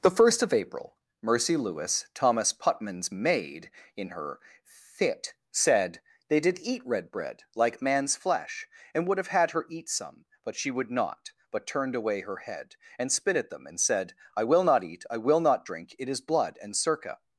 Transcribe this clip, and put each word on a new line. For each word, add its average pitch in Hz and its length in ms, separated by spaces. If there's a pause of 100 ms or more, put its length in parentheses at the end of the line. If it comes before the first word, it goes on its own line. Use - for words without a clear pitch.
The - 100
first 226 300
of 214 100
April, - 460 (240)
Mercy 120 340
Lewis, 92 600
Thomas 117 380
Putman's 95 580
Maid, 95 580 (260)
in 95 140
her 78 300 (240)
Fit, - 720 (160)
said, 98 500 (260)
they 151 120
did 175 180
eat 240 260
Red 107 280
Bread, - 320 (120)
like 117 280
Man's 139 320
Flesh, - 520 (280)
and 170 120
would 190 120
have 185 80
had 170 240
her - 180
eat 165 200
some, - 360 (180)
but - 120
she - 160
would 123 180
not; 117 440 (180)
but - 160
turned 135 260
away 107 280
her 95 160
head, - 400 (200)
and 127 140
spit - 240
at 127 160
them, 67 160
and 85 120
said, 95 360 (200)
I 110 80
will 160 220
not 127 220
Eat, 82 240
I 117 80
will 147 240
not 139 240
Drink, 85 340
it 127 80
is 131 140
Blood, 156 400
and 104 160
circa. - 420 (200)